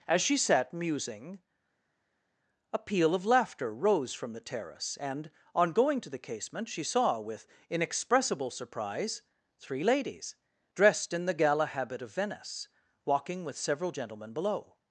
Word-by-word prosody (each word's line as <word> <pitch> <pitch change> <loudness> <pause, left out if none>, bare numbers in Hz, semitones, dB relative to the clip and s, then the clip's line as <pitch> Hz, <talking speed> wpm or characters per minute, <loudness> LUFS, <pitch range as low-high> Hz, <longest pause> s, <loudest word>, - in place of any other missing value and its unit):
As 170 +2 +5
she 285 +9 +4
sat 175 - +4
musing, 170 - -5 1.3
a 220 - 0
peal 190 -6 +3
of 190 +1 -1
laughter 245 - +3
rose 140 - +2
from 115 - -7
the 115 - -10
terrace, - - -6
and, 145 +3 -6 0.2
on 175 -1 +4
going 260 - +4
to 155 - -13
the 130 - -7
casement, 160 - -7
she 175 -10 -5
saw, 245 - +3
with 110 0 -9 0.2
inexpressible 170 - +2
surprise, 115 - -5 0.4
three 135 +2 -6
ladies, 260 +5 +1 0.4
dressed 205 -5 +6
in 170 +1 -2
the 185 - +1
gala 155 -1 +4
habit 130 -3 -5
of 120 -5 -11
Venice, - - -5 0.4
walking 175 +6 -1
with 140 -4 -8
several 170 +3 -1
gentlemen 110 -3 -9
below. 205 - -3
165 Hz, 150 wpm, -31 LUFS, 130-205 Hz, 1.3 s, dressed